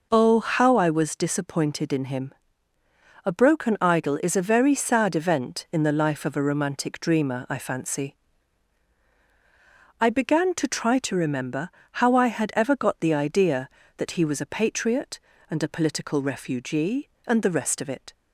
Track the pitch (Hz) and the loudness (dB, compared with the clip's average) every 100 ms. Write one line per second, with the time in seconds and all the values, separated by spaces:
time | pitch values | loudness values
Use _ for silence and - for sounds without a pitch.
0 | _ 226 226 226 - - 254 247 175 156 | _ 4 6 4 2 2 4 6 4 2
1 | 156 - 175 - 180 170 151 - 147 139 | -2 -2 -4 -4 -4 -2 -2 -2 -4 -2
2 | 131 135 135 _ _ _ _ _ _ _ | -2 -6 -8 _ _ _ _ _ _ _
3 | _ - 196 175 262 320 240 202 180 170 | _ -8 -6 4 4 4 0 0 2 2
4 | 147 143 175 196 185 226 277 277 - 233 | 0 -2 0 -2 2 2 4 2 0 2
5 | 208 185 180 151 123 170 - 160 151 147 | 2 0 0 0 -2 -10 -4 0 2 2
6 | 151 147 160 143 143 147 143 139 170 - | 0 -2 -4 -2 -2 0 -2 -4 -10 -6
7 | - 160 143 123 127 131 - 131 127 - | 0 2 2 -4 -6 -8 -6 -8 -6 -8
8 | 139 _ _ _ _ _ _ _ _ _ | -8 _ _ _ _ _ _ _ _ _
9 | _ _ _ _ _ _ _ _ _ _ | _ _ _ _ _ _ _ _ _ _
10 | 233 233 247 311 370 - - - 170 175 | 2 2 2 2 2 -2 -4 -2 0 0
11 | - 185 156 135 127 135 156 _ _ - | 0 -2 0 -2 -4 -6 -8 _ _ 0
12 | 247 247 247 - 214 - 226 277 214 - | 2 4 2 0 -2 0 0 2 0 0
13 | 165 151 147 196 185 131 131 _ _ - | 0 0 2 2 2 2 -4 _ _ -8
14 | - - 156 143 202 - 220 - 233 247 | -6 -2 0 -2 -6 -2 -2 0 -2 -2
15 | - - _ _ _ 156 - - 156 - | -4 -16 _ _ _ -4 -4 0 -2 -2
16 | - 147 135 127 - 127 - 156 165 262 | -4 -2 -2 -6 -6 -8 -4 -2 -2 -4
17 | - _ - 226 196 160 - - - 127 | -8 _ -2 0 2 0 -2 -6 -6 -10
18 | - _ _ | -14 _ _